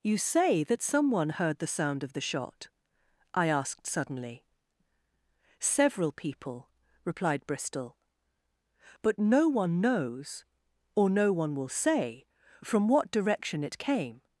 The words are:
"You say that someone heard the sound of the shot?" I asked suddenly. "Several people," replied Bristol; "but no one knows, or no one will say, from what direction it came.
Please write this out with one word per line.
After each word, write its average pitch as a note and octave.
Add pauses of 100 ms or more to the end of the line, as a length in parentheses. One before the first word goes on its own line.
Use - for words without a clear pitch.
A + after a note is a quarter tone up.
"You G#3+
say D4
that A#3
someone B3
heard D#3
the D#3+
sound C#3+
of C3
the C#3+
shot?" - (640)
I F3
asked C#3+
suddenly. B2+ (1120)
"Several G3+
people," C3+ (340)
replied E3
Bristol; C3 (1040)
"but A3
no B3
one F#3
knows, D3 (520)
or G3+
no G3+
one D#3
will C3+
say, D3 (380)
from G#3
what C#4
direction F#3+
it -
came. C3+ (180)